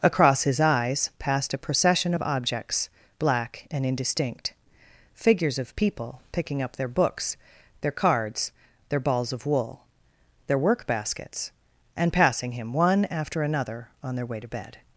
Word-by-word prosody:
Across 135 -6 +7
his 140 -1 +1
eyes 135 -4 +3
passed 135 -2 0
a 135 - -2
procession 175 +5 +4
of 170 - 0
objects, 130 -4 -1 0.3
black 120 0 0
and 140 -4 -2
indistinct, 130 0 -1 0.6
figures 170 - +3
of 125 -2 -7
people 125 - -2
picking 145 -5 -3
up 125 -1 -6
their 130 -1 -3
books, 125 - 0 0.4
their - - -1
cards, 110 -2 +1 0.4
their 145 - +1
balls 125 -3 0
of 130 - -7
wool, 135 -6 -1 0.7
their 140 - +2
work 210 - +2
baskets, 105 - -3 0.5
and 170 0 +2
passing 125 -8 +4
him 120 -1 -7
one 180 +7 +4
after 155 -1 -3
another 125 -6 -3 0.2
on 130 -1 -5
their 125 -1 -4
way 115 -2 -6
to 120 - -12
bed. - - -10
135 Hz, 150 wpm, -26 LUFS, 120-155 Hz, 0.7 s, Across